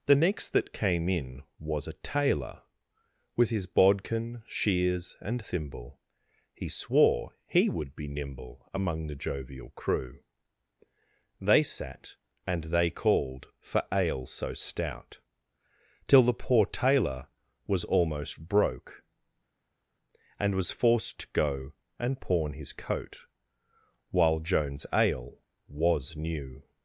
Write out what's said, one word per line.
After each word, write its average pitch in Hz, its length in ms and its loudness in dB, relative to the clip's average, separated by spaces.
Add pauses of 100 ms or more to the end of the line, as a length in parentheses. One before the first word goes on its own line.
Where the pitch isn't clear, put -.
The 143 80 6
next 170 360 0
that - 220 -2
came 87 360 0
in 69 340 -2 (160)
was 78 280 -4
a 92 60 -6
tailor, 90 680 -2 (760)
With 117 120 4
his 101 180 -2
bodkin, 113 800 2
shears, 90 760 0
and 117 220 -4
thimble, 67 580 -6 (540)
He - 160 -6
swore 85 640 2 (140)
he 208 220 2
would 76 280 -4
be 73 120 -6
nimble 67 680 -8
Among 82 340 -2
the 73 80 -6
jovial 67 560 -6
crew: 69 520 -4 (1160)
They 107 220 6
sat - 520 -6 (320)
and 85 180 -2
they 85 240 2
called 73 680 0
for - 320 -4
ale 80 360 0
so - 260 -6
stout, - 680 -6 (920)
Till 131 140 8
the 117 100 4
poor 117 320 2
tailor 87 640 0 (360)
was 92 200 0
almost 82 640 0
broke, 82 560 0 (1300)
And 101 200 0
was 92 160 0
forced - 480 2
to - 100 -8
go 71 440 -2 (220)
and 127 240 -4
pawn 78 340 0
his 73 180 -8
coat, - 520 -6 (840)
While 80 320 4
Joan's 78 500 0
ale 73 480 0 (300)
was 76 480 0
new. 76 480 -4 (200)